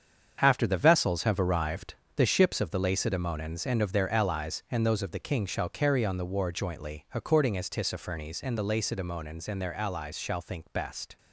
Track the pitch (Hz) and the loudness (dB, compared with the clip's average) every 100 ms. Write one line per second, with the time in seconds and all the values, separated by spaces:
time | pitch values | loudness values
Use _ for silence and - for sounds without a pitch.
0 | _ _ _ - 139 127 104 90 143 170 | _ _ _ 2 4 4 2 6 6 6
1 | - 87 117 95 90 85 78 78 - - | 4 2 0 2 2 2 0 -4 -8 -16
2 | _ - 127 - 185 - 90 95 92 95 | _ 0 2 6 4 4 -2 2 2 2
3 | 110 90 87 78 78 82 139 117 104 101 | 0 0 0 -2 -4 -4 -2 0 2 2
4 | 95 110 101 78 76 - _ 120 113 107 | 2 2 2 0 -4 -8 _ 0 2 2
5 | 98 92 - 135 98 - 87 - 147 135 | -2 -6 -2 -2 -2 -2 -4 0 2 2
6 | 104 92 90 98 90 85 90 82 76 76 | 0 0 -2 0 -2 -2 -4 -4 -8 -10
7 | _ 113 - 156 135 95 - - 98 85 | _ -8 2 4 4 0 -4 -4 -4 -4
8 | - 82 78 - 131 113 101 110 - 98 | -6 -6 -6 -6 -4 -2 0 0 0 -2
9 | 90 85 78 82 90 98 92 82 104 87 | -4 -4 -6 -8 -6 -4 -4 -2 -4 -4
10 | 76 - - 90 - 87 - - 71 - | -6 -8 -4 -4 -4 -10 -6 -6 -6 -8
11 | - - _ | -14 -16 _